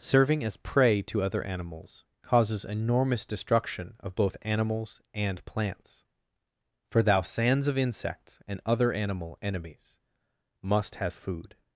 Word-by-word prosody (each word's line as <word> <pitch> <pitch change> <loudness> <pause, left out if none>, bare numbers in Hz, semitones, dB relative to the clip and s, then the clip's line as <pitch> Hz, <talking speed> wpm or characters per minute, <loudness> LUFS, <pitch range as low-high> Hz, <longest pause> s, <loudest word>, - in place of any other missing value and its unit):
Serving 135 +3 +5
as 110 -3 -4
prey 115 -4 +4
to 105 - -2
other 95 -1 -1
animals 85 -4 -9 0.2
causes 110 -4 +3
enormous 120 +3 +1
destruction 115 +2 -1
of 95 -2 -9
both 100 -2 +2
animals 110 0 -2
and 100 -4 -3
plants, 105 -3 -6 0.8
for 115 - +4
thou 100 -3 +5
sands 125 +8 +2
of 140 -2 +1
insects 125 -4 -3
and 100 -2 -6
other 120 +2 +3
animal 95 -6 -4
enemies 90 -6 -7 0.6
must 105 +1 0
have - - -3
food. 85 -3 -9
105 Hz, 135 wpm, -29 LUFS, 95-115 Hz, 0.8 s, Serving